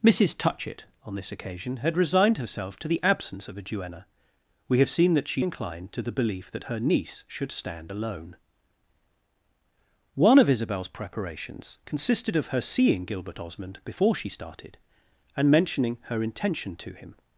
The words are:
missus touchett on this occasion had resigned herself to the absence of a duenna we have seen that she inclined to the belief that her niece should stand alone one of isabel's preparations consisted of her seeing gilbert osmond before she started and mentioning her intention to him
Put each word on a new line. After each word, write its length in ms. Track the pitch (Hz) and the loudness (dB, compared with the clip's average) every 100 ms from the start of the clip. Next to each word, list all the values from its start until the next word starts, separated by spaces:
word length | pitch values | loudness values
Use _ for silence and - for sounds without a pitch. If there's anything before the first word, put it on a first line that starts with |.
missus 300 | 226 220 190 | 6 6 4
touchett 520 | - 165 - - - - _ | 4 -2 -2 -10 -10 -18 _
on 80 | - | -8
this 180 | 98 - | -8 -8
occasion 460 | 101 - 90 123 127 | -10 -10 -8 -6 -2
had 180 | 147 | -2
resigned 440 | 165 165 185 208 214 | 0 2 4 4 2
herself 400 | 113 - 95 - | -4 -6 -8 -8
to 80 | 151 | -2
the 120 | 165 | 0
absence 440 | 185 196 - 95 - | 2 0 -2 -10 -10
of 80 | |
a 60 | 95 | -10
duenna 460 | 98 101 90 85 - _ _ _ _ _ _ | -6 -6 -6 -10 -18 _ _ _ _ _ _
we 120 | 127 | 4
have 100 | 131 | 4
seen 240 | - 180 | 4 4
that 140 | 160 - | 4 2
she 160 | - | -2
inclined 540 | 120 - 92 82 95 | -2 -2 -8 -8 -8
to 100 | - | -6
the 80 | 110 | -4
belief 400 | 110 117 95 - | 0 0 -2 -8
that 140 | - | -12
her 160 | - 117 | -8 -2
niece 420 | 123 175 - - - | 2 0 0 -12 -12
should 240 | - 135 | -8 -6
stand 400 | - 98 82 82 | -6 -8 -10 -8
alone 460 | 101 110 87 85 - _ _ _ _ _ _ _ _ _ _ _ _ _ _ _ _ _ | -6 -4 -6 -10 -18 _ _ _ _ _ _ _ _ _ _ _ _ _ _ _ _ _
one 240 | - 180 277 | 4 8 8
of 100 | 165 | 8
isabel's 400 | 120 113 98 92 | 4 0 -4 -6
preparations 880 | - 98 - 92 80 - - - - | -10 -8 -6 -6 -8 -12 -12 -14 -16
consisted 500 | - 147 - 247 - | -8 -4 0 0 2
of 120 | 165 - | -2 0
her 160 | 131 | -2
seeing 420 | - - 254 98 | -2 2 4 4
gilbert 340 | 90 98 90 85 | -2 -6 -6 -10
osmond 400 | 85 - 92 92 | -10 -10 -12 -10
before 300 | - - 208 | -12 2 2
she 160 | 202 - | 2 -4
started 480 | - 85 - - - _ _ _ _ _ - | -8 -12 -12 -18 -20 _ _ _ _ _ 0
and 140 | 143 | 6
mentioning 480 | 151 180 - 120 120 | 6 4 0 -2 -2
her 180 | - 113 | -4 -2
intention 520 | 113 - 202 165 101 85 | -2 -2 -2 -2 -6 -8
to 160 | - | -12
him 260 | 92 95 98 _ | -14 -18 -20 _